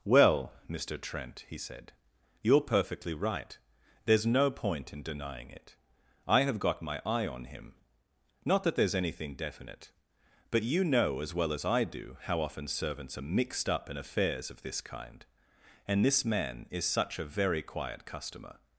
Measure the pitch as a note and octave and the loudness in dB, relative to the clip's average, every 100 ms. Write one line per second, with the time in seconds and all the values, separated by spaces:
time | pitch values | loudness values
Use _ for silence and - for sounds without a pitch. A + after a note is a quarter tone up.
0 | G2+ C3 A2+ D2+ C2 - - E2 - D2+ | 8 8 8 6 -2 -12 -8 -6 -4 -6
1 | - D2+ B1+ - - D2+ - B1 - _ | -6 -8 -8 -14 -12 -10 -8 -12 -14 _
2 | _ _ _ _ G#2+ C#3+ - G#2 - - | _ _ _ _ 4 4 6 2 2 -4
3 | F2 D#2 G#2 F2 - - _ _ _ _ | -4 -2 -2 -4 -8 -16 _ _ _ _
4 | - A2 A2 B2+ C#3+ - G#2 D#2 C2+ D2 | 4 4 6 4 4 2 -2 -2 -4 -8
5 | C#2+ D2 C#2+ B1 A#1+ - - - _ _ | -6 -6 -6 -8 -12 -16 -20 -20 _ _
6 | _ _ - A2+ C#3 A2 F#2 E2 D#2 D2 | _ _ 2 4 4 0 0 0 -4 -4
7 | - A#2 F#2 B1+ B1 C2 A1 - _ _ | -2 -2 -2 -6 -10 -12 -14 -20 _ _
8 | _ _ _ _ - F#3+ F3 - G2+ F#2+ | _ _ _ _ 0 2 2 4 4 4
9 | F2 - D2+ C2+ D2+ - B1 G1+ - _ | 0 -2 -8 -4 -6 -6 -14 -14 -18 _
10 | _ _ _ _ _ A#2 A2+ E3+ F3+ B2+ | _ _ _ _ _ 0 2 2 4 4
11 | F2+ C2+ D2+ E2+ E2 D2 F2+ A#2+ G2+ B1 | 4 0 -2 0 0 0 0 0 0 -6
12 | G#1+ C2 - E2+ D2+ - C#2+ - D#2 C#2+ | -10 -12 -2 0 0 -4 -6 -4 -4 -4
13 | C2+ - C#2 G2 B2 - - E2 - C#2+ | -8 -8 -2 0 0 -2 -2 -2 -2 -8
14 | C#2+ - F#2 C2 - - - - - A#1 | -4 0 0 0 -8 -10 -8 -8 -8 -12
15 | A#1 A1 - _ _ _ - - - G2+ | -12 -16 -20 _ _ _ -20 -16 -2 2
16 | B2 C3+ A#2 G#2+ C#2 A#1+ A1 F2 - - | 4 2 0 0 -2 -6 -8 -4 -2 -2
17 | - - D#2 F2 G2 D#2+ - D#2+ C2 G#1+ | -2 -4 -6 0 0 0 -4 -6 -6 -8
18 | - D#2 - A#1+ G1+ G1+ _ | -12 -10 -10 -12 -16 -18 _